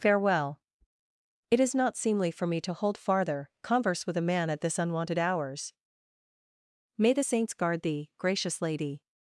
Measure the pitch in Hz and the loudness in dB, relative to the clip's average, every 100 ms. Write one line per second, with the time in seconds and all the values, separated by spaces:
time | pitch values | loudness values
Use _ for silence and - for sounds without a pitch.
0 | 208 202 202 175 143 139 _ _ _ _ | 4 4 4 2 0 -6 _ _ _ _
1 | _ _ _ _ _ 233 262 262 254 - | _ _ _ _ _ 2 4 2 0 0
2 | 226 208 175 - 170 165 170 170 208 202 | 0 2 0 0 -2 -2 -4 -2 -2 -2
3 | - 190 170 143 143 _ - 240 220 175 | 0 0 0 -4 -8 _ -2 0 2 -2
4 | - 170 170 180 160 151 165 - 170 165 | -2 0 0 0 0 -2 -2 0 -2 -2
5 | 165 170 170 185 139 143 - _ _ _ | -2 0 0 0 -4 -8 -12 _ _ _
6 | _ _ _ _ _ _ _ _ _ - | _ _ _ _ _ _ _ _ _ 0
7 | 220 269 269 233 226 - 170 170 165 147 | 2 2 0 0 -2 -2 -2 0 -2 -4
8 | 151 _ 185 190 180 - 165 151 147 143 | -8 _ -2 -2 -4 -2 -2 -2 -4 -8
9 | _ _ | _ _